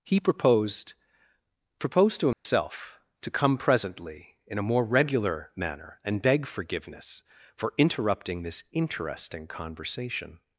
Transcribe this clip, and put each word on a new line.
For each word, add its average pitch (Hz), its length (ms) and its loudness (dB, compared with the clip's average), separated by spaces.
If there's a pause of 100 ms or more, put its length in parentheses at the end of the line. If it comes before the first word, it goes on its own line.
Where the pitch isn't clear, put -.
He 196 160 2
proposed 113 720 2 (840)
proposed 196 420 4
to 160 60 4
himself - 720 -2 (220)
to - 100 -6
come 139 260 2
presently 90 880 0
in 104 140 -6
a 101 40 -2
more 117 200 2
regular 113 720 0
manner 80 480 -8
and 101 180 -2
beg 139 240 2
forgiveness - 800 -10 (320)
for - 220 -4
interrupting 101 680 0
this 85 280 -4
interesting 80 760 -4
conversation... 82 920 -8 (200)